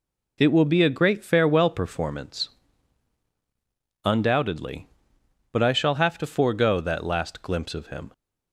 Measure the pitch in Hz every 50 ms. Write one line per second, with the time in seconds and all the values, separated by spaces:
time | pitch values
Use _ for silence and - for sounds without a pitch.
0 | _ _ _ _ _ _ _ _ 143 151 143 165 156 147 165 180 170 151 131 -
1 | 170 190 208 196 - - - 170 165 156 151 156 170 170 165 - 90 - - -
2 | 82 76 71 71 67 - - - - - _ _ _ _ _ _ _ _ _ _
3 | _ _ _ _ _ _ _ _ _ _ _ _ _ _ _ _ _ _ _ _
4 | _ - 110 113 107 117 120 143 139 104 85 78 71 64 67 - - _ _ _
5 | _ _ _ _ _ _ _ _ _ _ - 113 117 120 131 - - 147 143 139
6 | 165 170 165 - 156 - - - 139 123 113 104 120 110 101 90 80 85 82 80
7 | 80 85 87 85 82 - - - - - 90 85 80 - - 82 78 - 67 65
8 | - - _ _ _ _ _ _ _ _